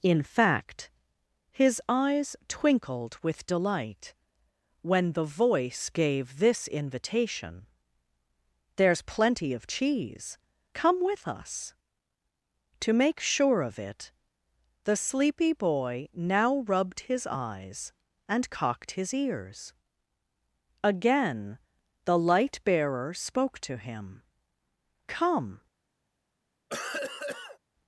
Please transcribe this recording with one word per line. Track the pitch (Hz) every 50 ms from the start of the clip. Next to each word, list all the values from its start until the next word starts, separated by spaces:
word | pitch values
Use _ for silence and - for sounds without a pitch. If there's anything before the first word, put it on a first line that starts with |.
In | - 185 170 156 135
fact, | - - - 226 196 143 98 - - - - - - _ _ _ _ _ _ _ _ _ _ _ _
his | _ - 269 262 233 - -
eyes | - 240 254 269 277 285 294 285 - - _ _
twinkled | - - - - 294 277 240 - - 127 120 120 113 - -
with | - 160 156 - -
delight, | - 180 170 180 202 202 165 117 110 101 _ - - _ _ _ _ _ _ _ _ _ _ _ _ _ _
when | - 165 185 185 180 175
the | 156 170 160
voice | 151 143 165 233 247 214 143 127 123 - - - -
gave | _ - 160 147 139 139 131 123 135 139
this | 196 233 233 - -
invitation: | - - 147 147 139 127 123 - - 202 233 240 214 - - - 82 82 92 98 _ _ _ _ _ _ _ _ _ _ _ _ _ _ _ _ _ _ _ _ _ _
"There's | - 190 185 170 - -
plenty | - - - 214 233 247 - 170 139 123
of | 113 - -
cheese. | - - 262 285 294 233 143 104 - - - - - _ _ _ _ _ _ _ _
Come | - - 330 370 370 359
with | 381 415 - -
us." | - 107 - - - - - - - _ _ _ _ _ _ _ _ _ _ _ _ _ _ _ _ _ _ _ _ _ _
To | - 226 220
make | 233 262 311 - -
sure | - - - - 285 277 247 190
of | 139 117 113
it, | - 101 98 107 - - - _ _ _ _ _ _ _ _ _ _ _ _ _ _ _
the | - 208
sleepy | 202 - - - 262 285 294 285 - 330 320 320
boy | _ 208 175 151 139 127 123 123 123 147 - _
now | 180 170 175 190 202 220 247 277 277 247
rubbed | 208 190 185 190 185 - -
his | - - 254 254 -
eyes | - - 135 123 110 101 95 95 92 98 - - - _ _ _ _ _ _ _
and | - 202 240 254 -
cocked | - - 156 123 120 - - - -
his | 190 190 180 -
ears. | 269 277 262 185 113 92 95 104 - - - _ _ _ _ _ _ _ _ _ _ _ _ _ _ _ _ _ _ _ _ _ _
Again, | - 208 202 180 196 233 262 285 254 175 127 110 101 101 110 - _ _ _ _ _ _ _ _ _
the | - 175
light | 170 170 170 175 190 254 277 - - _
bearer | 208 180 160 147 143 135 123 123 147 180
spoke | - - - _ 254 269 262 - - - -
to | 131
him: | 110 104 123 117 110 101 92 98 104 _ _ _ _ _ _ _ _ _ _ _ _ _ _ _ _ _
"Come." | - - - 330 359 349 185 131 101 92 - _ _ _ _ _ _ _ _ _ _ _ _ _ _ _ _ _ _ _ _ _ _ - - - - - - 554 539 - - - 571 - - - - - _ _ _ _ _ _